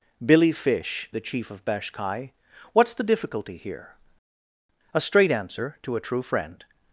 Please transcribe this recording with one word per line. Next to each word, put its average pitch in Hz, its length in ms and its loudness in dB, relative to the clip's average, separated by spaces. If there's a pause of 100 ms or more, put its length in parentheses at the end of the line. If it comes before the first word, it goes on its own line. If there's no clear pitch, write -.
(240)
"'Billy 160 280 6
Fish,' - 600 -2
the 110 100 -6
Chief 117 300 -6
of 98 140 -16
Bashkai, 107 680 -6 (420)
'what's 233 200 4
the 214 140 -4
difficulty 110 480 -2
here? - 400 -12 (960)
A 160 60 2
straight 196 320 4
answer 113 520 -6
to 123 120 -4
a 107 80 -4
true 123 180 -4
friend. 87 440 -6 (260)